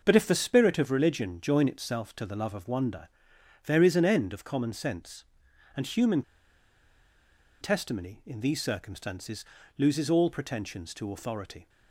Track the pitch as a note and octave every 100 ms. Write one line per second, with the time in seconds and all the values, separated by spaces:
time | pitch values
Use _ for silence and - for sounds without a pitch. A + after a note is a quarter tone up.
0 | - G#3+ - F3 - B3 A3 D#3+ B2+ C3+
1 | E3 C#3+ G2+ F2 - C#3+ C3+ - - A#2
2 | G#2+ - G#2 G#2 G#2+ G2+ F#2 B2 C3 F2+
3 | E2 _ _ _ _ _ - D#3 F3+ E3+
4 | F3 A3+ F#2+ G2 - C#3 A#2 A2 D3+ F2
5 | - - _ _ _ _ _ - B2+ -
6 | A#3+ E3 - _ _ _ _ _ _ _
7 | _ _ _ _ _ _ - G3+ - G#2+
8 | F2 G#2+ - A#2 C3 D3+ - G2 - F#2+
9 | G#2 F#2 - G#2+ - - - - C#3+ D3
10 | D3 E3 E3+ - C#3 A#2 G2 - E2+ -
11 | G#2 F#2+ B2 A2 F#2+ - - _ _